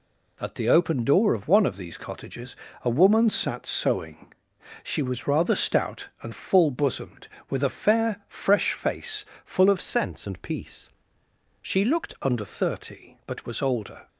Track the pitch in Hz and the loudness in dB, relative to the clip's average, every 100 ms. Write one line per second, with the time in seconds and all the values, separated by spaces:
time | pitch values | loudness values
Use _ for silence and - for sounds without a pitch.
0 | _ _ _ _ 107 - 110 156 170 139 | _ _ _ _ -8 -2 4 4 4 -2
1 | 117 165 226 113 120 202 156 92 90 - | 2 4 4 0 2 4 4 -2 -10 -10
2 | - 95 - - 127 - - - 123 123 | -10 -10 -10 -12 -12 -14 -20 -4 -2 4
3 | 196 220 226 - 147 120 - - 139 104 | 6 6 2 0 -4 -4 -6 -2 0 0
4 | 80 78 - _ _ _ - - - - | -2 -12 -20 _ _ _ -20 -18 -6 -4
5 | 127 127 - 147 175 196 - 147 90 - | -2 -2 0 0 2 0 2 0 0 -8
6 | - _ 120 - - 190 156 127 143 - | -16 _ -12 -12 2 4 4 2 -2 -2
7 | 95 - - - - 135 131 - - 226 | -12 -14 -20 -20 -6 0 0 2 2 4
8 | 226 - _ - - 208 - - - 82 | 2 -4 _ -4 2 4 2 -2 -2 -4
9 | - - - - _ - 190 185 - 240 | -8 -10 -12 -20 _ 2 4 4 0 0
10 | 117 78 - 95 - 160 - - - _ | -2 -4 -6 -8 -6 -6 -6 -12 -12 _
11 | _ _ _ _ _ _ - 185 202 320 | _ _ _ _ _ _ -2 0 2 0
12 | - - 135 120 104 - 180 104 - 101 | -2 -4 0 0 -4 -2 -2 -2 -10 -16
13 | - - - 127 - 117 139 120 101 - | -18 -20 -10 -8 -8 -2 0 0 -4 -14
14 | - | -18